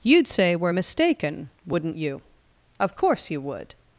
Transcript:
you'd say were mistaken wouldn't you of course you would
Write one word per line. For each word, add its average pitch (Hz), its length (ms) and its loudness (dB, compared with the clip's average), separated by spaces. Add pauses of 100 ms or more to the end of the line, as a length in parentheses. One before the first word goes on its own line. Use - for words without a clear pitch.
you'd 294 240 6
say 175 280 2
were 170 180 0
mistaken 175 760 -2 (160)
wouldn't 160 320 -4
you 151 260 -6 (580)
of 196 180 -2
course - 360 0
you 147 100 -4
would 135 340 -10 (240)